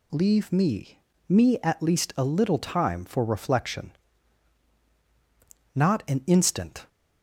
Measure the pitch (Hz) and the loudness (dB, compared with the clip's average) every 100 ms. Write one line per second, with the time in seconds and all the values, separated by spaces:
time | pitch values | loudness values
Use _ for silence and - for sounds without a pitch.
0 | _ 147 196 214 - 180 185 101 - _ | _ -2 2 0 0 0 0 -2 -8 _
1 | _ _ - 190 247 240 160 - 160 175 | _ _ 2 4 4 2 -2 -2 0 0
2 | - - 135 165 220 147 - 180 139 87 | -2 -2 -2 0 0 0 -2 -2 -2 -4
3 | 92 135 113 107 - 127 - - - _ | -6 -4 -2 -4 0 -2 -2 -12 -14 _
4 | _ _ _ _ _ _ _ _ _ _ | _ _ _ _ _ _ _ _ _ _
5 | _ _ _ _ _ - _ 131 160 214 | _ _ _ _ _ -20 _ 0 0 0
6 | - 135 131 180 175 - 85 - - _ | -4 -6 2 2 2 -4 -10 -14 -20 _
7 | _ _ | _ _